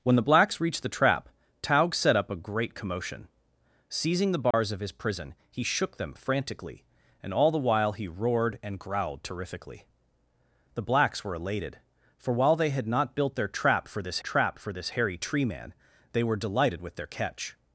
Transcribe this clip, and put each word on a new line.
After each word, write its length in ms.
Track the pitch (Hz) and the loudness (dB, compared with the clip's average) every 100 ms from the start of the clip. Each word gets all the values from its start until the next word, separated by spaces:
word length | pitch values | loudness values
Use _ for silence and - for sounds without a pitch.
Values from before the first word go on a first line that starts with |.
When 120 | 127 | 6
the 80 | 123 | 4
blacks 360 | 120 156 202 - | 8 6 6 2
reached 220 | 165 - | -2 -2
the 80 | 120 | -6
trap, 400 | - 127 87 - _ _ _ | 4 4 4 -2 _ _ _
Taug 320 | - 147 175 | 2 4 4
set 220 | - 156 | 2 4
up 160 | 110 98 | 4 2
a 40 | |
great 380 | 98 92 104 117 | -8 -4 -2 -2
commotion. 540 | - 101 90 - - 80 _ _ _ _ _ _ | -4 -6 -4 -6 -10 -16 _ _ _ _ _ _
Seizing 440 | - 165 175 196 | -4 0 2 2
the 80 | 175 | 2
bars 320 | 123 117 104 | 2 2 0
of 80 | 98 | -4
his 120 | 101 | -6
prison, 440 | - 117 90 73 - _ | -4 -4 -4 -8 -14 _
he 100 | - | -6
shook 360 | 120 - 190 - | -4 -2 -4 -4
them 160 | 82 | -8
frantically, 720 | - - 135 131 107 82 62 _ _ _ _ | -6 -2 -2 -2 -8 -10 -14 _ _ _ _
and 100 | 95 | -4
all 200 | 98 156 | 2 2
the 80 | 156 | 4
while 320 | 123 110 107 | 2 2 2
he 160 | 101 95 | -2 -8
roared 500 | 85 117 117 117 110 | -2 0 2 0 -2
and 160 | 104 98 | -8 -8
growled 440 | 92 101 85 71 | -4 -2 -2 -6
terrifically. 600 | - 90 90 - - 58 _ _ _ _ _ _ _ _ _ | -10 -8 -8 -10 -12 -16 _ _ _ _ _ _ _ _ _
The 80 | - | -8
blacks 420 | 107 131 131 - | 0 2 2 0
were 120 | 101 | -6
elated, 420 | 85 90 107 80 - _ _ _ _ | -6 -4 -4 -6 -10 _ _ _ _
for 160 | - | -2
while 220 | 120 135 | 2 4
they 160 | 160 156 | 4 2
had 160 | 139 110 | 0 0
not 260 | 123 143 | 0 0
built 220 | - 139 | 0 -2
their 120 | - 101 | -2 -4
trap 400 | - 143 107 - | 0 2 2 -2
for 140 | 107 | -8
this 180 | 90 - | -6 -8
trap 400 | - 143 110 - | -2 0 0 -2
for 140 | - | -10
this 180 | 90 - | -8 -6
hairy 280 | - 113 87 | -2 -2 -2
tree 280 | - 147 | -4 0
man, 280 | 127 69 60 - _ _ _ | 0 -2 -12 -18 _ _ _
they 100 | 120 | 0
were 140 | 117 110 | 0 0
delighted 440 | 107 107 139 82 | 0 2 2 0
with 140 | 87 | -8
their 120 | - 73 | -8 -10
catch. 500 | - 101 - - - _ | -4 -6 -6 -14 -14 _